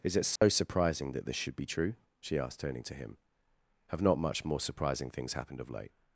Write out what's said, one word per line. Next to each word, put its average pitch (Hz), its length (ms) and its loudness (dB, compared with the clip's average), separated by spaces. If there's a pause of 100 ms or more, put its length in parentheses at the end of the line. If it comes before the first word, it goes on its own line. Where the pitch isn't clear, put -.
"Is 90 140 2
it - 80 4
so - 240 6
surprising 82 640 2
that 64 140 -4
this 62 100 -4
should - 200 -4
be - 120 -6
true?" 90 260 0 (260)
she 78 200 -2
asked 64 200 -6
turning 64 240 -4
to - 120 -10
him. 62 220 -12 (720)
"Have 82 120 -2
not 92 160 6
much 78 260 -2
more 76 160 0
surprising 67 520 -2
things 64 220 -6
happened 65 260 -8
of 62 100 -10
late?" 50 220 -10 (240)